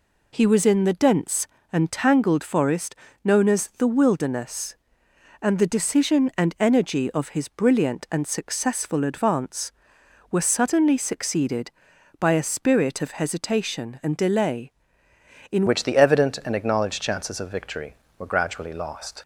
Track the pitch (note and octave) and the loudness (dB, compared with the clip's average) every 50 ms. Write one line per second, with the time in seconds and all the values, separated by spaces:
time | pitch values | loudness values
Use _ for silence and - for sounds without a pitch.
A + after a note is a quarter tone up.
0 | _ _ _ _ _ _ - - A3+ G#3 G#3+ G#3 - A3 G3+ G3 F#3+ F#3+ F#3+ _ | _ _ _ _ _ _ 0 2 4 4 4 4 4 4 4 4 2 0 2 _
1 | G3 F3+ - - - - - - - _ _ _ _ _ - E3 E3 D#3+ - - | 4 4 4 2 0 -4 -6 -6 -6 _ _ _ _ _ 0 0 0 0 -2 -2
2 | - C4 C#4 C4+ A#3 G3+ E3 D3+ - - - E3+ C#3+ C#3 D#3 F3 - - - _ | 2 4 4 4 4 2 0 0 -2 -2 0 0 2 2 0 -2 -6 -12 -14 _
3 | - - _ _ _ G3 G3+ G#3 G3+ G#3 G#3 G3 - - _ - B3+ A#3+ A3+ C4 | -20 -20 _ _ _ 2 4 4 4 4 2 0 -2 -8 _ -2 -2 0 2 4
4 | C#4+ C4 G3+ - D#3 C3+ B2+ B2 A#2+ - - - - - - _ _ _ _ _ | 4 4 2 2 -2 -2 -2 -4 -6 -8 -10 -10 -10 -12 -14 _ _ _ _ _
5 | _ _ _ _ _ _ - _ - G#3 G3+ F#3 G#3 F3 - G#3+ - - - C#4+ | _ _ _ _ _ _ -16 _ -2 -2 2 2 0 0 0 -4 -4 0 2 2
6 | C#4+ - D#4 C#4+ C4 B3+ _ - F3 E3+ - _ G#3+ A3+ B3 B3+ F#3 - - C#3+ | 2 4 2 2 2 0 _ 0 0 0 0 _ 2 4 4 4 2 2 -2 -2
7 | C3 A#2+ - D#3 C#3 - - D#3 C#3 - _ - G3+ B3 C4 A3+ E3 C3 A#2+ - | -2 0 -2 -4 -4 -2 -6 -6 -6 -6 _ 0 2 2 4 4 2 0 -2 -6
8 | - _ - D3+ D3 - - - - - - - - B3+ A#3+ - - - E3 D3 | -8 _ -4 -4 -4 -4 -6 -8 -6 -8 -8 -4 -4 -4 -4 -4 -6 -4 -2 -2
9 | C#3+ C#3+ C3+ - A3+ A3 F3 C3+ B2+ - - - - - _ _ _ _ _ _ | -2 -2 -2 -2 0 0 0 0 -4 -8 -10 -12 -12 -12 _ _ _ _ _ _
10 | _ _ _ _ _ _ - F3+ F3 - - - A#3+ B3 - E4 D#4 D4+ C#4 B3+ | _ _ _ _ _ _ -2 -2 0 0 0 0 0 2 2 2 4 4 2 0
11 | - - F#3 _ - - - E3+ C#3 B2+ B2+ A#2 A#2 - _ _ _ _ _ _ | -2 -6 -8 _ -6 -4 -2 -2 -2 0 -2 -6 -6 -8 _ _ _ _ _ _
12 | _ _ _ _ F3 E3 E3 D#3+ D3+ - - - _ C4 C4+ A3+ D3+ C3 - - | _ _ _ _ 2 2 2 2 0 -2 -6 -2 _ 2 2 4 2 0 -2 -4
13 | D3 - - - D#3+ D3 - E3+ - - A3 A3 - - - - A#2+ A#2 B2 C3+ | -8 -8 -4 -6 -4 -4 -4 -8 -4 -2 -2 -2 -2 -4 -8 -8 -8 -10 -10 -6
14 | - D3+ D3+ - F#3+ F#3 G3 A3 G#3+ E3+ B2 A#2 A#2+ - _ _ _ _ _ _ | -4 -4 -2 0 0 0 2 0 0 0 -2 -6 -10 -16 _ _ _ _ _ _
15 | _ _ _ _ _ _ - - - - - G3 F#3+ D3+ A#2+ - - - A#2+ C3+ | _ _ _ _ _ _ -20 -20 -14 -4 0 0 2 2 0 0 -2 0 6 6
16 | C#3+ C#3 D3+ C#3+ C#3+ C3+ - - - B2 A2 G#2 G2 A2+ A2 G#2+ G#2+ G2 - - | 6 6 6 4 2 0 0 -6 -6 -6 -6 -4 -2 0 0 0 0 -2 -4 -6
17 | - - G2+ F#2 - - F#2 - G2 F2+ G2+ F#2 - - - D#2+ D2+ C#2 - _ | -4 -6 -6 -6 -6 -10 -10 -10 -10 -8 -8 -8 -8 -8 -12 -12 -12 -12 -16 _
18 | _ _ _ _ F2+ E2+ - F#2 F2 E2+ - - E2+ E2 D#2+ E2+ F2 D2+ D2+ - | _ _ _ _ -8 -2 0 0 0 -2 -6 -10 -12 -10 -8 -8 -8 -10 -10 -12
19 | - - - - - | -16 -16 -18 -18 -20